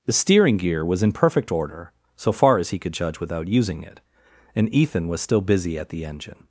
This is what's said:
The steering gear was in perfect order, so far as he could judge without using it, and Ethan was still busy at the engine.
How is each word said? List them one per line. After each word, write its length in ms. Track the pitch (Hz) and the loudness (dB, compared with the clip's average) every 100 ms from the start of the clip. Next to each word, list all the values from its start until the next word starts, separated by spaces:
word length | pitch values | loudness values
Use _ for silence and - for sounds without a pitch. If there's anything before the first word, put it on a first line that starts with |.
The 80 | - | -2
steering 440 | - - 202 185 101 | 0 4 6 6 2
gear 280 | 87 80 | 0 -2
was 180 | 82 90 | 0 2
in 80 | 107 | 2
perfect 400 | 104 165 - - | 4 2 2 -2
order, 400 | 85 73 78 87 _ _ | -4 -4 -10 -18 _ _
so 160 | _ - | _ -2
far 260 | 101 139 110 | 4 4 4
as 120 | 85 | 0
he 100 | 92 | -6
could 140 | 90 | -8
judge 260 | - 85 76 | -6 -6 -6
without 280 | 85 82 82 | -8 -6 0
using 360 | 120 104 80 | 0 0 -4
it, 160 | - - _ _ _ _ _ | -12 -20 _ _ _ _ _
and 180 | 113 107 | -2 0
Ethan 340 | 139 156 90 85 | 2 2 0 -4
was 140 | 85 | -6
still 200 | - 110 | 0 0
busy 360 | 95 98 87 80 | 2 0 0 -6
at 120 | 78 | -8
the 160 | 82 | -10
engine. 340 | 78 73 - - _ | -10 -10 -16 -18 _